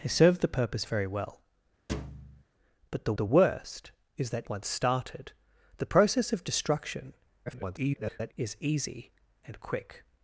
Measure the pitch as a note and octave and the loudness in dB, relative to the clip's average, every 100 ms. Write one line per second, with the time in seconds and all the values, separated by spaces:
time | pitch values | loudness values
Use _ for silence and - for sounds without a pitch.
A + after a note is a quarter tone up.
0 | - - E3+ F3+ - - A#2 A2+ - A2 | -2 6 8 8 0 0 -2 -2 -2 -2
1 | F#2+ G2+ G2 - _ _ _ _ - - | -2 -4 -6 -12 _ _ _ _ -8 -6
2 | - - - - _ _ _ _ _ - | -6 -14 -18 -20 _ _ _ _ _ -4
3 | - G#2+ G#2 D3 F3+ - - - - _ | -2 0 6 6 6 2 -10 -16 -18 _
4 | _ - B2+ A#2 - G2+ - - B2 B2+ | _ -6 -4 -4 -6 -6 -6 0 2 0
5 | - - - - _ _ _ - C3 E3+ | -2 -12 -16 -20 _ _ _ -6 4 6
6 | G#3 C4 - G3 - - - D3+ - - | 6 4 0 -2 -2 -4 0 -2 -2 -10
7 | C3+ - _ _ - B2 F#2+ F#2 C3+ C#3 | -12 -18 _ _ -14 -8 -8 -2 -2 0
8 | G#2 - A2+ - A2+ - C#3+ D3+ - - | -4 -6 -8 -4 -6 -4 -2 -2 -4 -10
9 | - _ _ _ - G#2+ - A#2+ - - | -16 _ _ _ -18 -14 -6 -6 -6 -20
10 | _ _ | _ _